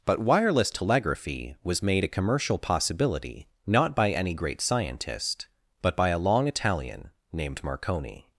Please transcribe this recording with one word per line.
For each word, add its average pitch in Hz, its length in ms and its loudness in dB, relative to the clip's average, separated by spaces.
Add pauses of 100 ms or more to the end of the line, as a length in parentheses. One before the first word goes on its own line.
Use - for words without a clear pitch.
But 95 140 2
wireless 147 500 4
telegraphy 73 920 -2
was 87 200 -2
made 95 200 4
a 95 40 0
commercial 104 500 0
possibility 85 920 -2 (200)
not 139 280 4
by 104 160 4
any 87 220 -2
great 80 260 -4
scientist, - 880 -4 (340)
but 90 140 2
by 92 140 2
a 85 100 0
long 107 280 4
Italian 78 640 -2 (220)
named 73 300 -6
Marconi. 69 680 -6 (100)